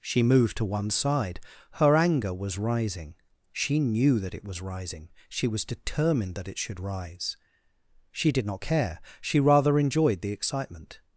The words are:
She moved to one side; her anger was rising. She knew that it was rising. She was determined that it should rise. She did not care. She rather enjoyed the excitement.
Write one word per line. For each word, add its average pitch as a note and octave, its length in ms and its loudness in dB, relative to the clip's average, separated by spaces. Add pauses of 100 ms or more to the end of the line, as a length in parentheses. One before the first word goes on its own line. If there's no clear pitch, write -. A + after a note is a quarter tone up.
She - 220 0
moved A#2+ 340 4
to A2+ 80 -2
one G2+ 240 -2
side; A#2+ 500 0 (340)
her D3 220 6
anger D#3 380 2
was F#2 240 -4
rising. G#2 580 -2 (360)
She - 280 -2
knew B2 400 2
that F#2 140 -6
it - 100 -10
was F#2 180 -8
rising. F#2 480 -8 (200)
She - 180 -2
was G#2+ 160 0
determined B2 720 -2
that F#2+ 120 -8
it G2 100 -10
should F#2 240 -8
rise. F#2 560 -8 (760)
She - 200 0
did A#2+ 140 -2
not G2+ 180 -6
care. B2 380 -2 (200)
She - 200 0
rather C#3+ 380 6
enjoyed C#3+ 440 2
the G2+ 100 -4
excitement. F2+ 680 -4 (160)